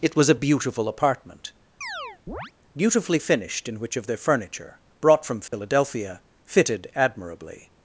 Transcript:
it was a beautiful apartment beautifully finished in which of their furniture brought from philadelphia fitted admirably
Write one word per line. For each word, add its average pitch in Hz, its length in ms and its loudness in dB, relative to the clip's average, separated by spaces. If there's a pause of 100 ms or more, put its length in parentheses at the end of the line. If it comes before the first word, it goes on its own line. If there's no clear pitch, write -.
it 165 140 0
was 151 140 4
a 156 60 6
beautiful 127 540 0
apartment - 640 -4 (1200)
beautifully 180 460 0
finished 120 480 -2
in 110 100 -8
which 113 180 -6
of 104 120 -6
their 92 80 -2
furniture - 640 -2 (220)
brought 151 240 6
from 110 160 -6
philadelphia 104 800 -2 (240)
fitted 113 520 2
admirably 85 720 -4 (140)